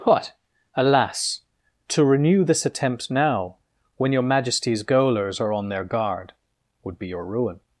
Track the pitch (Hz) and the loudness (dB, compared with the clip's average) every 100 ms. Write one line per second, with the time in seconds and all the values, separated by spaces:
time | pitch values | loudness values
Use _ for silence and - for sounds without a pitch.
0 | - 180 - _ _ _ _ - 131 139 | 4 2 2 _ _ _ _ 0 4 4
1 | 113 - - - _ _ _ _ - - | 2 -4 -6 -8 _ _ _ _ -6 2
2 | 139 139 151 196 165 156 135 - 131 120 | 4 4 4 4 4 0 -2 -2 -4 -4
3 | - 131 151 113 90 - _ _ _ _ | -4 0 0 -2 -6 -12 _ _ _ _
4 | 131 135 127 135 123 - 127 110 104 131 | 0 0 2 0 0 -4 -2 -4 2 2
5 | 135 110 98 95 107 104 101 98 92 117 | 4 0 -2 -4 -4 -4 -4 -6 -6 -4
6 | 107 90 92 _ _ _ _ _ 98 87 | -4 -6 -10 _ _ _ _ _ -14 -12
7 | 92 90 87 113 117 87 _ _ | -10 -10 -6 -4 -4 -6 _ _